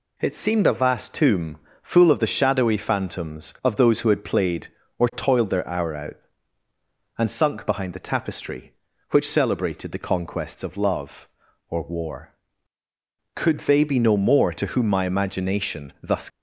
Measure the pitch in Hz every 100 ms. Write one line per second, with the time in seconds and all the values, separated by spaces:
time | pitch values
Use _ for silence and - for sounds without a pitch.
0 | _ _ 143 - 214 220 160 107 127 120
1 | - - 147 95 80 73 _ _ - 175
2 | 175 120 110 - 135 135 120 107 - 101
3 | 95 - 80 78 - - 123 107 120 110
4 | 113 101 - 110 92 85 - _ _ _
5 | 120 - - 127 107 95 - 87 85 76
6 | 73 - _ _ _ _ _ _ _ _
7 | _ - 113 - 151 110 - - 92 -
8 | - 127 - - - 67 - _ _ _
9 | _ 143 - 156 127 90 87 78 90 92
10 | - 90 85 87 78 - 90 101 101 80
11 | 71 - - _ _ _ _ 85 78 82
12 | 82 69 80 _ _ _ _ _ _ _
13 | _ _ _ - 165 143 - 147 151 131
14 | 113 104 101 139 95 87 101 131 113 95
15 | 92 95 98 - 92 101 - 80 71 _
16 | 85 95 - _